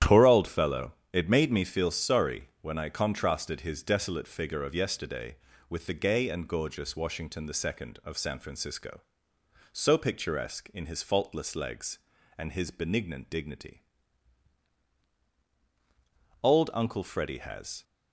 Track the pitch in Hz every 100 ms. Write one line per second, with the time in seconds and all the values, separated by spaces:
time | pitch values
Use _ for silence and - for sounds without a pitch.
0 | - 104 127 117 87 - 76 65 62 -
1 | _ 92 82 127 156 110 90 98 87 -
2 | - 123 76 60 - _ 78 78 78 -
3 | 107 104 90 80 - 80 85 78 - 104
4 | - 82 - - 78 76 69 82 98 -
5 | 69 65 58 - _ - _ 85 - 80
6 | 98 113 123 85 78 85 78 - 71 -
7 | 80 - 80 - 78 73 82 - 62 -
8 | 85 73 80 67 - 69 73 - - -
9 | _ _ _ _ _ _ _ - - 160
10 | 131 - - 76 58 - - - 78 80
11 | - 101 - 80 73 80 65 57 - -
12 | _ _ _ - 80 76 85 - 82 113
13 | 92 67 67 82 73 67 - - _ _
14 | _ _ _ _ _ _ _ _ _ _
15 | _ _ _ _ _ _ _ _ _ _
16 | _ _ _ _ 127 156 160 - 113 104
17 | 90 - 73 67 - 50 50 - _ _
18 | _